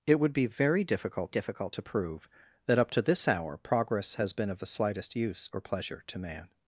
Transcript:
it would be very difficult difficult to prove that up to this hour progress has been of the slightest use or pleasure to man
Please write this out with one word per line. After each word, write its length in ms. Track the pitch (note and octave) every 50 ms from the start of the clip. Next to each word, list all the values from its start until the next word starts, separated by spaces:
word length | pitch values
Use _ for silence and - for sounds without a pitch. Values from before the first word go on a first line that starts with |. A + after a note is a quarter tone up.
| _
it 120 | - D3+ D3+
would 140 | D3+ D3+ C#3+
be 120 | C#3+ B2+
very 380 | A2 - - C#3 C#3+ E3 G3 G3
difficult 480 | - G#2+ F#2 - G2 - G2+ F2+ -
difficult 460 | - A2 - - G2+ - G2+ F2+
to 100 | - -
prove 460 | G2 - - A2 F2+ E2 D#2+ D#2+ - _ _ - - _ _ _ _
that 120 | - B2 A#2+
up 120 | A#2+ -
to 100 | - -
this 240 | G#2+ - F3+ - -
hour 300 | - G#2 F2 E2 D#2 C#2+
progress 580 | - _ - B2+ A#2 A2+ - A#2 G2+ G2 - -
has 160 | - G#2+ G2
been 180 | - - A2 G2+
of 80 | F#2 F#2
the 80 | F#2+
slightest 500 | - - - A2 G#2 G2+ G2 - - -
use 340 | A#2+ A#2 A2 F2+ - - -
or 80 | - F#2+
pleasure 440 | - - G#2 F#2 E2+ - C2+ - _
to 120 | - - F2+
man 320 | F2+ E2+ D#2+ D#2+ E2+ - _ _ _